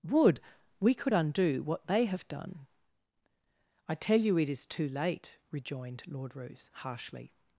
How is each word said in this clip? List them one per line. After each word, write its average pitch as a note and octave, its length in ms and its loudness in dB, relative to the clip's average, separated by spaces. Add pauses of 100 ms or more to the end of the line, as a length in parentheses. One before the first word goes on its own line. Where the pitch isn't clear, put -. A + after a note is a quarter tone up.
Would G#3+ 360 6 (400)
we A3 140 4
could B3 200 0
undo D#3+ 500 2
what D#3 260 -4
they A3+ 180 4
have F#3+ 220 -4
done!" - 400 -10 (1200)
"I D#3+ 80 -2
tell A3 240 4
you G#3 180 4
it D3 120 4
is C#3 160 -4
too D3+ 220 -2
late," D3 500 -4 (140)
rejoined B2+ 560 -8
Lord C3+ 280 -10
Roos B2 380 -12
harshly. B2 600 -10 (240)